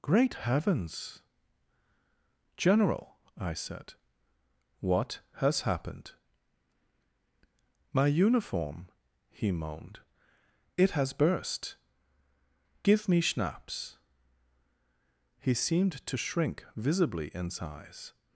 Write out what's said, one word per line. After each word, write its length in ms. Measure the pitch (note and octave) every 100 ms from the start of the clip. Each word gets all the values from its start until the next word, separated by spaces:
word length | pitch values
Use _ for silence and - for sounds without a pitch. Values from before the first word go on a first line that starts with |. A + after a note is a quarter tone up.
"Great 320 | - G3 B3+
Heavens! 880 | - A#2+ C3+ F#3 D3 E2 - - - _ _ _ _ _ _ _ _ _ _ _ _ _ -
General," 640 | C4 G#3+ F#3+ E2 - _ _ -
I 160 | F2+
said, 400 | D#2+ - - - - _ _ _ _ _ _ _ _
"what 400 | F#2 F2+ - - _
has 260 | - C#3 -
happened?" 520 | A#2 E2+ - F2+ - _ _ _ _ _ _ _ _ _ _ _ _ _ _ _ _ _ _
"My 140 | C3+ C#3+
uniform!" 840 | D3 G3+ B3 - F#2 D2+ E2+ F2+ _ _ _ _
he 220 | - G#2+
moaned, 480 | F2 D#2 D2+ - - _ _ _ _ _ _ _
"it 160 | - F#3+
has 220 | D#3 C3+
burst! 600 | - D#3 F3+ - - - - _ _ _ _ _ _ _ _ _ _
Give 240 | - G#3 -
me 140 | F3
Schnapps!" 760 | - - F2 - - - - - _ _ _ _ _ _ _ _ _ _ _ _ _ _
He 140 | C3
seemed 520 | B2 - E3 F#3+ - -
to 100 | B2+
shrink 480 | - F3 D3 C#2+ -
visibly 520 | - A#2 F#3 D3+ F2+ D#2
in 160 | F2 F2+
size. 600 | - D#2+ D2 - - - _ _